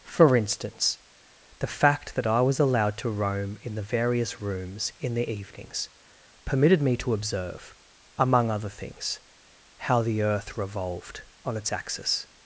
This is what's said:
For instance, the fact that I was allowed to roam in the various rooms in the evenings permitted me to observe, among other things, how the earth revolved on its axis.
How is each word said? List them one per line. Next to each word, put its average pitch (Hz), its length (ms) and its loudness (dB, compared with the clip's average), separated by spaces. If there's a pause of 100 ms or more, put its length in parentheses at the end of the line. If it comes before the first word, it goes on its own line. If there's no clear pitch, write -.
For 147 320 6
instance, - 640 -2 (600)
the 131 80 -2
fact - 480 2
that 117 120 0
I 113 140 4
was 131 180 2
allowed 113 380 4
to - 120 -4
roam 101 520 -2
in 110 140 -8
the 107 60 -4
various 117 600 -2
rooms 95 580 -4
in 123 140 -4
the 120 160 -2
evenings - 600 -8 (540)
permitted 151 380 4
me 127 160 2
to - 160 -2
observe, 98 640 -6 (420)
among 127 320 2
other 107 200 -4
things, - 500 -10 (580)
how 123 240 2
the 113 200 0
earth 104 360 -2
revolved 95 680 -6 (220)
on 117 120 -2
its 107 140 -4
axis. - 560 -6 (180)